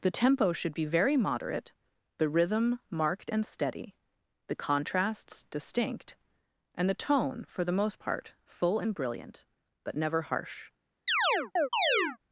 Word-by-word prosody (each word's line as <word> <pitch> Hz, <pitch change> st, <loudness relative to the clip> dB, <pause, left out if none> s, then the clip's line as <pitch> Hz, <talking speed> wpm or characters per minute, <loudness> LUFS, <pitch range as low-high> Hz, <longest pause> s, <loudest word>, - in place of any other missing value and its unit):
The 185 Hz, -, +2 dB
tempo 255 Hz, -5 st, +4 dB
should 170 Hz, -2 st, -3 dB
be 160 Hz, +1 st, -2 dB
very 170 Hz, -, +3 dB
moderate, 245 Hz, -7 st, -1 dB, 0.4 s
the 155 Hz, -, +2 dB
rhythm 215 Hz, +10 st, +2 dB
marked 165 Hz, +1 st, -1 dB
and 215 Hz, -1 st, 0 dB
steady, -, -, -5 dB, 0.5 s
the -, -, -3 dB
contrasts 185 Hz, +9 st, -1 dB
distinct, 150 Hz, +11 st, -3 dB, 0.6 s
and 180 Hz, +1 st, 0 dB
the 195 Hz, -, -1 dB
tone, 265 Hz, -4 st, +1 dB
for 180 Hz, -, -3 dB
the 175 Hz, -, -1 dB
most 205 Hz, +2 st, 0 dB
part, -, -, -5 dB
full 180 Hz, +5 st, 0 dB
and 220 Hz, -1 st, -2 dB
brilliant, 125 Hz, -8 st, -6 dB, 0.4 s
but -, -, -6 dB
never 155 Hz, +1 st, 0 dB
harsh. -, -, -5 dB
185 Hz, 130 wpm, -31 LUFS, 160-220 Hz, 0.6 s, tempo